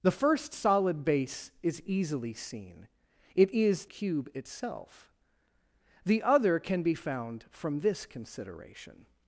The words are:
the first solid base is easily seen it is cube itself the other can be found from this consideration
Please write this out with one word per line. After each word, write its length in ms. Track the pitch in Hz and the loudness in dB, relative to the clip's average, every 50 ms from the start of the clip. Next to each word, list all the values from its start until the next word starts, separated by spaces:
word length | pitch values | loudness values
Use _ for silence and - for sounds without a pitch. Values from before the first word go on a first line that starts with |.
| - | 4
the 80 | 185 | 2
first 420 | 175 - 269 294 320 262 - - - | 2 4 4 4 4 2 0 -10 -12
solid 520 | - - 214 196 202 190 185 170 151 135 | 0 2 4 4 4 4 2 0 0 0
base 460 | 160 147 139 131 120 - - - - _ - | 2 2 2 0 -2 -6 -14 -14 -18 _ -4
is 200 | - 170 170 - - | -4 -4 -4 -4 -6
easily 480 | - 190 190 185 151 151 131 117 117 107 | -4 -2 -2 0 -2 -2 -4 -4 -6 -8
seen 540 | - - - - 110 98 90 87 82 95 - _ _ _ _ _ _ _ _ _ | -10 -12 -12 -12 -12 -12 -14 -18 -20 -20 -20 _ _ _ _ _ _ _ _ _
it 160 | - 190 190 | 6 6 6
is 340 | - 220 220 208 190 160 - | 6 4 4 4 4 2 -4
cube 460 | - - - 208 196 165 147 127 - _ | -14 -10 -6 -4 -2 -2 -2 -4 -4 _
itself 800 | 135 131 - - - - 240 - 55 - - - - - _ _ _ _ _ _ _ _ _ _ _ _ _ _ _ _ _ _ _ _ | -12 -12 -10 -12 -10 -8 -8 -8 -10 -12 -16 -20 -20 -20 _ _ _ _ _ _ _ _ _ _ _ _ _ _ _ _ _ _ _ _
the 180 | 180 220 220 | 2 2 2
other 360 | - 240 277 294 233 190 165 165 | 4 4 4 6 6 4 2 2
can 240 | - - 190 180 | 0 -2 -2 0
be 120 | 165 170 160 | 2 0 0
found 520 | - - 156 135 127 117 117 117 113 - _ | 0 -4 -6 -4 -4 -6 -8 -10 -12 -14 _
from 300 | - - - 160 143 147 | -16 -8 -6 -4 -4 0
this 260 | 156 214 190 - - | 0 0 -2 -2 -10
consideration 1000 | - - 131 110 - - - 101 92 87 82 - 104 101 - - - - - - _ _ _ _ | -14 -12 -14 -12 -12 -12 -12 -10 -10 -12 -14 -16 -18 -18 -18 -18 -18 -20 -20 -20 _ _ _ _